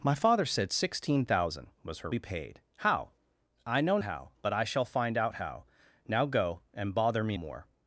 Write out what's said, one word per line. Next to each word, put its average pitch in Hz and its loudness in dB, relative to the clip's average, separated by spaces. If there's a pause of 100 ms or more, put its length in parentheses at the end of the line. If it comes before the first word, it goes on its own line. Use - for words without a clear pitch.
"My 143 4
father 226 4
said 104 0
sixteen 143 0
thousand," 85 0 (160)
was 82 -8
her - -8
be 117 -2
paid." 80 -8 (160)
"How?" 170 0 (560)
"I 123 2
know 185 2
how, 78 -8 (100)
but 104 0
I 107 0
shall 123 0
find 117 -2
out 113 0
how. 78 -8 (420)
Now 113 2
go, 98 0 (120)
and 98 -4
bother 110 2
me 107 0
more. 76 -8 (200)